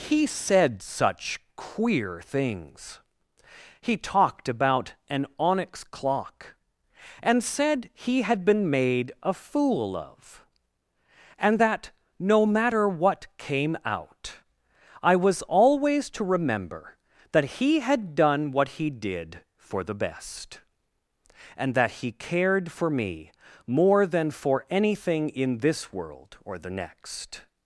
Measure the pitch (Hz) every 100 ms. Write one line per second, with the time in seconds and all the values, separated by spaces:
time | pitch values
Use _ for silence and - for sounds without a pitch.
0 | - 302 302 - - 190 151 104 - -
1 | 110 - - - _ - - - 233 170
2 | 98 85 - 139 135 95 73 - - -
3 | _ _ _ _ _ - - _ - 214
4 | - 196 160 - - 117 135 131 101 -
5 | _ 139 135 - 165 190 170 - - -
6 | 135 135 95 _ - _ _ _ _ _
7 | - - - 240 - - 294 294 220 _
8 | - 254 202 202 180 208 185 135 127 123
9 | 123 - - 185 - 294 285 180 101 92
10 | 69 - - - _ _ _ _ _ _
11 | _ _ - - 202 220 220 208 - _
12 | _ _ 185 214 214 208 240 226 208 170
13 | 185 - - - - 139 151 160 113 98
14 | 80 _ - - _ _ _ _ _ -
15 | 175 185 190 180 - 175 247 285 294 294
16 | - - 190 185 151 107 87 80 - _
17 | _ _ _ 160 139 - 269 311 240 277
18 | 190 147 151 143 151 135 139 - 156 127
19 | 101 90 82 85 _ _ - 98 92 104
20 | 95 78 - - - - _ _ _ _
21 | _ _ _ - - - 131 123 117 -
22 | 123 - - 175 185 196 170 - 170 139
23 | 101 80 78 _ - - - 131 185 202
24 | 196 170 156 - 143 135 - 185 214 202
25 | - 160 151 127 131 120 139 156 - 95
26 | 80 67 - - - 92 90 95 85 -
27 | - - - - _ _